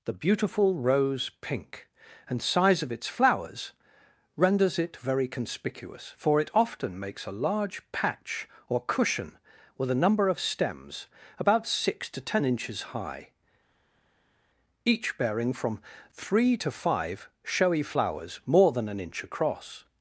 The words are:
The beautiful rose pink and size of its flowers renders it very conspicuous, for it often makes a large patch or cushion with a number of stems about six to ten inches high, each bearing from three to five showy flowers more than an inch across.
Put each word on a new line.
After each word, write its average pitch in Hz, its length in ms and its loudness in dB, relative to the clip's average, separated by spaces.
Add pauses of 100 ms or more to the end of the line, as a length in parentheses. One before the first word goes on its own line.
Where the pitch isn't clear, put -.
The - 80 -4
beautiful 196 600 2
rose 135 560 2 (120)
pink - 460 -8 (400)
and 127 140 -2
size 185 400 4
of 131 100 -4
its 113 160 -8
flowers - 680 0 (640)
renders 190 400 4
it 165 180 -2
very 131 320 0
conspicuous, - 880 -8
for 151 240 2
it 151 140 -2
often 135 440 0
makes 98 280 -8
a 98 100 -8
large 190 460 -4 (100)
patch - 560 -6 (220)
or 120 100 2
cushion - 580 -2 (380)
with 131 140 -4
a 127 120 2
number 202 280 4
of 180 100 -2
stems 71 680 -6 (300)
about 220 300 2
six - 440 -4
to 135 100 -8
ten 151 240 0
inches 117 500 -4
high, 73 360 -8 (1500)
each - 360 0
bearing 117 340 0
from 110 300 -2 (280)
three 240 460 2
to 151 140 -2
five 98 600 -2 (140)
showy 175 400 2
flowers 90 640 -2
more 170 240 8
than 117 180 -2
an 101 120 -4
inch - 240 -8
across. - 600 -4 (140)